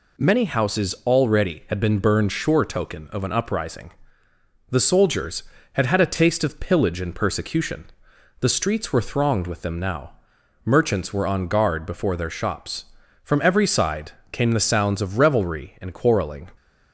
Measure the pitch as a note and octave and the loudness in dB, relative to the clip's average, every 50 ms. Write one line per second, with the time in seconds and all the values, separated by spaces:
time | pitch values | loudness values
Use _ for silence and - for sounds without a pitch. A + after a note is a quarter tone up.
0 | _ _ _ - B2+ E3 G#3 B3+ A#3 D#3 - A#2 A2 G2+ - A2 G2+ F2+ - - | _ _ _ 0 2 2 4 2 2 0 2 0 0 0 0 -2 -2 -2 -4 -4
1 | _ A#2+ B2+ C3 C3+ A2+ G#2+ G#2+ G#2 F2+ D#2 - - - G#2 G2 A2 G#2+ G#2+ G2+ | _ 2 4 4 4 4 4 2 2 0 -4 -10 -6 -6 -2 0 2 2 2 4
2 | F#2 A2 G#2+ G#2+ G#2+ F#2+ - - - - D#3 D3+ G#2+ - - F2+ E2 - - E2+ | 4 4 4 4 2 0 -2 -2 0 2 2 2 2 0 -4 -6 -6 -6 -8 -14
3 | D#2 - - G#2 F#2+ F#2 F2 A#2 A#2 - - F2 D#2+ E2 - - - E2+ - - | -12 -10 -8 -6 -4 -2 -2 -4 -2 -2 -4 -4 -4 -6 -10 -14 -16 -18 -20 -20
4 | - - _ _ _ _ _ _ _ _ _ _ _ _ B2 B2+ - - F3+ F#3 | -20 -20 _ _ _ _ _ _ _ _ _ _ _ _ 0 0 2 4 4 4
5 | G3+ F3 - F#2+ C#2 D#2 - - - - - - _ _ _ - C3 B2 E3 F#3 | 4 2 0 -4 -6 -6 -10 -12 -14 -16 -20 -20 _ _ _ -2 0 2 4 2
6 | F3+ - - - E3 E3+ - - - C#3 - - - - F#3 E3 A#2+ F2 E2+ F2+ | 2 2 2 2 2 2 2 0 -4 -4 -2 -6 -2 0 2 2 2 2 0 -4
7 | F#2 F2 E2 - G#2+ F#2+ - - E2+ - - D#3+ D#3+ - - - - - - _ | -6 -6 -4 -2 -2 -2 -2 -4 -8 -4 -4 -4 -4 -4 -8 -12 -12 -20 -20 _
8 | _ _ _ _ _ _ _ _ - A#2+ - - - G3 A3 A3 - - - B2 | _ _ _ _ _ _ _ _ -2 0 0 0 -2 -2 -2 -2 -4 0 0 0
9 | - - - C#3 C#3+ D3 B2+ G2 E2+ F2 E2+ - - F2 E2 E2+ F#2 F#2+ F2 D2 | 0 0 -2 0 0 0 0 0 -2 -4 -8 -6 -6 -6 -6 -4 -4 -6 -6 -8
10 | C2+ - - - _ _ _ _ _ _ _ _ _ A2 B2+ D#3 D#3 - A2+ F#2 | -10 -14 -20 -20 _ _ _ _ _ _ _ _ _ 2 2 2 2 2 -2 -4
11 | E2+ - - G2+ F#2+ F2+ G2 F#2+ F#2 E2+ F#2+ G#2+ G#2+ G2 E2 D#2+ E2 - E2+ - | -4 -4 -4 -2 -2 0 0 -2 -2 0 0 2 2 2 0 -2 -6 -8 -8 -4
12 | - G2+ F2+ E2+ E2+ D#2+ - - - G2+ D#2+ - - - - - - _ - - | -2 -2 -2 -2 -4 -6 -6 -6 -6 -6 -6 -8 -12 -14 -14 -14 -14 _ -20 -20
13 | _ _ _ _ _ - D3 D3 - F3+ F3+ G#3 G#3 G3 - - F#2 D#2 D#2 D#2 | _ _ _ _ _ -2 -2 2 2 2 4 4 2 2 2 0 0 0 -2 -6
14 | D2+ - - _ _ _ - - A#2+ A#2 A#2 G#2+ - - A#2 G#2+ G2+ G2+ G2+ F#2+ | -10 -14 -18 _ _ _ -4 0 0 2 2 2 0 0 0 2 2 0 0 -2
15 | G#2+ F#2 G2 A2+ C#3 D#3 C#3+ A#2 F#2+ E2+ D#2+ D2+ C2 - _ - F#2 F#2 - - | -4 -4 2 4 4 4 4 2 0 0 -4 -8 -10 -14 _ -12 -12 -12 -12 0
16 | - A#2+ A2+ G2+ D#2+ D2+ D2 C#2+ - - - _ _ _ _ _ _ _ | 2 4 4 4 2 -2 -6 -12 -14 -18 -20 _ _ _ _ _ _ _